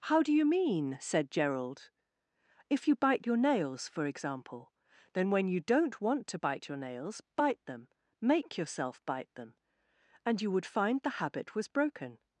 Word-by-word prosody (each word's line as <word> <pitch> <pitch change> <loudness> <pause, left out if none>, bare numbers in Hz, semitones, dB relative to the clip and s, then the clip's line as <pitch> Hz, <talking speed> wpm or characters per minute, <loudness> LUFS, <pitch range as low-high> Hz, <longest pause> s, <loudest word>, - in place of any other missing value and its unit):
"How 315 +1 +5
do 305 - 0
you 300 0 +6
mean?" 205 - +2
said 150 -4 0
Gerald. 135 -4 -1 0.8
"If 280 +2 0
you 295 - +7
bite 270 -4 +3
your 235 0 +2
nails, 220 - +2
for 155 - -3
example. 135 -3 -7 0.4
Then, 185 +1 +1
when 195 -1 +3
you 180 0 +1
don't 255 - +2
want 235 +5 0
to 185 - -6
bite 140 -3 -2
your 145 - -7
nails, 135 - -8
bite 295 -4 +2
them, 125 -3 -12 0.3
make 285 +3 +2
yourself 145 -7 -5
bite 130 - -5
them. 115 -2 -15 0.7
And 230 -3 +1
you 210 -2 -1
would 190 0 +1
find 225 +6 +1
the 290 -1 -3
habit 160 +5 -5
was 215 0 -2
broken." 280 - -2
190 Hz, 175 wpm, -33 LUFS, -, 0.8 s, you